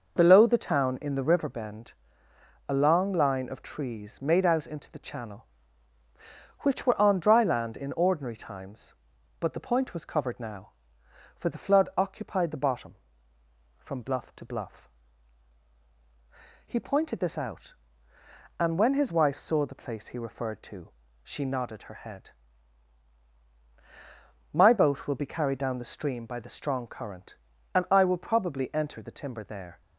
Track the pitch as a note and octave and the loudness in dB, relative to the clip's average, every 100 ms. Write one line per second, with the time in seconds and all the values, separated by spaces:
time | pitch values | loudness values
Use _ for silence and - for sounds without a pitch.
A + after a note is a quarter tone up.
0 | _ - F3 F#3+ A3+ A#3 - D3 C3 C3 | _ 2 8 8 8 4 2 2 2 -2
1 | D3 C3+ C3+ E3+ D3 B2+ G#2+ G#2+ A#2 _ | -4 -2 2 0 0 -6 -8 -10 -16 _
2 | _ _ _ _ - _ - C#3 D3 E3+ | _ _ _ _ -20 _ -4 2 4 4
3 | G3 F#3 C#3+ C3 C3 C3 - - C3+ A2 | 2 2 2 0 -4 -8 -10 -6 -6 -6
4 | G#2 - C#3 F3 F3+ E3 - D3 - - | -10 -6 2 2 4 2 -2 -10 -10 -12
5 | - C3+ A2+ G#2+ _ _ _ _ _ _ | -10 -8 -10 -12 _ _ _ _ _ _
6 | _ _ - - - _ C#4 C4 - - | _ _ -20 -20 -20 _ -2 0 0 4
7 | G#3 F#3+ G#3 A3+ G#3 B2 A#2 G#2+ C#3 - | 4 4 4 4 4 0 -2 -6 -6 0
8 | F3+ D3 C3+ A2+ - G2 F#2+ G#2+ - _ | 0 0 -4 -6 -10 -10 -12 -14 -16 _
9 | _ _ _ _ D#3+ - - B3 C4 E3+ | _ _ _ _ -4 -4 -2 -2 -2 -6
10 | - D#3+ C3+ A#2 A2+ G2+ G#2 _ _ _ | -2 -2 -2 -6 -8 -8 -14 _ _ _
11 | _ - - _ E3+ - - G3 F#3+ - | _ -20 -20 _ -4 -4 4 4 6 0
12 | G3 - - F#3+ E3+ D3 C#3 B2 F2 F#2+ | -4 -6 -4 -2 -2 0 0 -2 -8 -20
13 | _ _ _ _ _ _ _ _ - C3 | _ _ _ _ _ _ _ _ -8 -8
14 | A#2+ B2+ - - B2 A#2+ F#2+ - - _ | -4 -4 -6 -18 -8 -6 -8 -14 -20 _
15 | _ _ _ _ _ _ _ _ _ _ | _ _ _ _ _ _ _ _ _ _
16 | _ _ _ - - - _ A#3 - C#4+ | _ _ _ -20 -20 -20 _ -6 -2 -2
17 | D#4+ G3+ F3 - B2 E2 - - _ _ | -2 -4 -2 -2 -4 -8 -16 -20 _ _
18 | _ _ - - - - E3+ E3 A#3 C#4 | _ _ -20 -20 -20 -2 0 4 4 4
19 | C#4 E3 D3+ C#3 - D#3 C#3+ - - A2 | 2 4 4 2 0 0 0 -4 -8 -6
20 | - B2 A2+ - A#2 G#2+ - G2 E2 _ | -6 -6 -6 -4 -4 -4 -10 -12 -12 _
21 | _ _ - - C#3 C3 B2 G#2+ - G#2+ | _ _ -8 -4 -2 -2 -4 -8 -12 -14
22 | A2+ G2 - _ _ _ _ _ _ _ | -12 -12 -14 _ _ _ _ _ _ _
23 | _ _ _ _ _ _ _ _ - - | _ _ _ _ _ _ _ _ -20 -20
24 | - - - _ _ D#3 G3+ G#3+ D3+ C#3 | -20 -20 -20 _ _ 6 6 8 4 4
25 | - C3 D3 - C#3+ C3+ C3+ B2+ A#2+ - | -4 -4 -4 -2 -2 0 -2 -4 -6 -4
26 | D3 B2 A#2 A#2+ A#2+ - - C3 A#2+ - | -4 -4 -8 -10 -8 -6 -4 -4 -6 -10
27 | A2+ F#2 - - _ _ _ F#3 F3+ G3 | -10 -10 -14 -20 _ _ _ -2 4 4
28 | F#3 F3+ - A3+ F#3 C#3 C3 D#3 D3+ - | 4 0 0 0 0 -4 -2 -2 -4 -6
29 | G#2+ - C#3 A2 G#2 G2+ F2 - _ | -10 -8 -8 -8 -10 -10 -10 -16 _